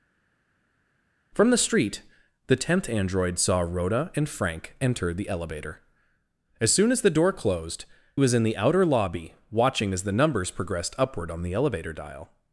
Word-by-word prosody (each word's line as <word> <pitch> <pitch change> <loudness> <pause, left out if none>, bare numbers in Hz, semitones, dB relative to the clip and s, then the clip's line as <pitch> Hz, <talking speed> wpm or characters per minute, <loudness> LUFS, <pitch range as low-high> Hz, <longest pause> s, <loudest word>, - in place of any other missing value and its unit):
From 205 +4 +5
the 245 - +5
street, 200 - +2 0.4
the 130 - +4
tenth 175 +3 0
android 95 -5 -2
saw 90 -1 +3
Rhoda 90 - -2
and 150 0 -1
Frank 85 - -5
enter 125 -10 -1
the 100 +3 -7
elevator. 85 -6 -8 0.8
As 115 - +5
soon 215 +7 +5
as 260 - +2
the 200 - +6
door 165 +4 +3
closed, 85 - -4 0.3
was 135 -3 +4
in 120 - +3
the 110 -1 0
outer 150 - +4
lobby, 95 - -1 0.2
watching 115 -3 +1
as 95 0 -3
the 100 - -4
numbers 105 - +1
progressed 90 -1 -5
upward 130 -11 -2
on 85 0 -8
the 90 0 -6
elevator 105 - -2
dial. - - -15
105 Hz, 165 wpm, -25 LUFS, 90-150 Hz, 0.8 s, the